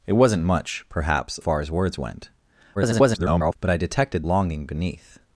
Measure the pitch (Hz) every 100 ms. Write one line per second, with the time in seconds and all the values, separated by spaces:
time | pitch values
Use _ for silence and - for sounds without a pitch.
0 | - 107 127 98 85 87 - - - 87
1 | 78 76 - - - 76 76 82 92 82
2 | 60 50 - _ _ _ - 101 113 113
3 | 131 107 87 85 80 - 92 85 85 -
4 | 135 87 78 95 92 78 69 73 87 -
5 | - - _